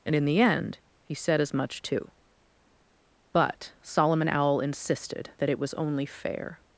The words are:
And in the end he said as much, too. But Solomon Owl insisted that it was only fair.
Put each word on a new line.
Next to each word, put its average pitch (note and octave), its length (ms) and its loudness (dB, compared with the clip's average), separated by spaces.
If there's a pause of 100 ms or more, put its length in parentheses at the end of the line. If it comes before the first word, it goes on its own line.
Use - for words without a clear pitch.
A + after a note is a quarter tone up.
And D#3 100 0
in D3 100 2
the D3+ 160 4
end F3+ 380 2 (240)
he D3+ 120 -8
said D#3 260 2
as C#3+ 120 0
much, C3 280 -2
too. - 280 -4 (1200)
But - 480 0
Solomon D#3+ 480 2
Owl C#3+ 320 2
insisted - 760 -6
that C#3+ 100 0
it C#3 100 0
was C#3 140 -4
only D3 320 -2
fair. - 560 -8 (160)